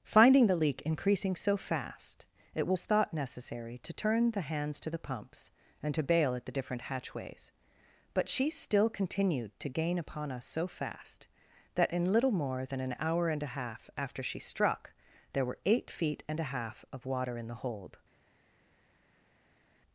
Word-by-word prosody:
Finding 245 Hz, +3 st, +9 dB
the 185 Hz, -, +3 dB
leak 155 Hz, -5 st, 0 dB
increasing 190 Hz, +4 st, +2 dB
so 200 Hz, +3 st, +5 dB
fast, 200 Hz, -, -5 dB, 0.3 s
it -, -, -1 dB
was 185 Hz, -1 st, +3 dB
thought 210 Hz, -3 st, +2 dB
necessary 125 Hz, -4 st, -2 dB
to 165 Hz, -, -4 dB
turn 225 Hz, +4 st, +2 dB
the 205 Hz, -3 st, -3 dB
hands 150 Hz, -2 st, -3 dB
to -, -, -4 dB
the 165 Hz, +1 st, -5 dB
pumps, 130 Hz, -9 st, -8 dB, 0.3 s
and 150 Hz, -1 st, -2 dB
to 155 Hz, -, +1 dB
bail 150 Hz, -4 st, +3 dB
at 125 Hz, -, -8 dB
the -, -, -7 dB
different 130 Hz, -2 st, -5 dB
hatchways; 130 Hz, -1 st, -6 dB, 0.6 s
but -, -, +1 dB
she 270 Hz, +3 st, +7 dB
still 220 Hz, -9 st, +5 dB
continued 185 Hz, -, -1 dB
to 145 Hz, -, -2 dB
gain 165 Hz, +6 st, -1 dB
upon 150 Hz, -3 st, -7 dB
us 125 Hz, -2 st, -4 dB
so 165 Hz, +3 st, +3 dB
fast, -, -, -8 dB, 0.5 s
that -, -, +3 dB
in 175 Hz, +3 st, +1 dB
little 250 Hz, +3 st, +4 dB
more 130 Hz, -8 st, -2 dB
than 135 Hz, -1 st, -6 dB
an 130 Hz, -1 st, -3 dB
hour 165 Hz, +2 st, 0 dB
and 150 Hz, -2 st, -1 dB
a 135 Hz, -1 st, -7 dB
half 120 Hz, -4 st, -7 dB
after -, -, -5 dB
she -, -, -2 dB
struck, -, -, +2 dB, 0.4 s
there 135 Hz, -2 st, +1 dB
were 125 Hz, -, -6 dB
eight 220 Hz, +5 st, +2 dB
feet 150 Hz, -3 st, -3 dB
and 155 Hz, +1 st, -3 dB
a 145 Hz, -4 st, -3 dB
half 115 Hz, -4 st, -6 dB
of 130 Hz, -1 st, -11 dB
water 130 Hz, -2 st, -3 dB
in 115 Hz, -1 st, -8 dB
the 120 Hz, -1 st, -9 dB
hold. 110 Hz, -7 st, -8 dB
155 Hz, 175 wpm, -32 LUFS, 130-185 Hz, 0.6 s, Finding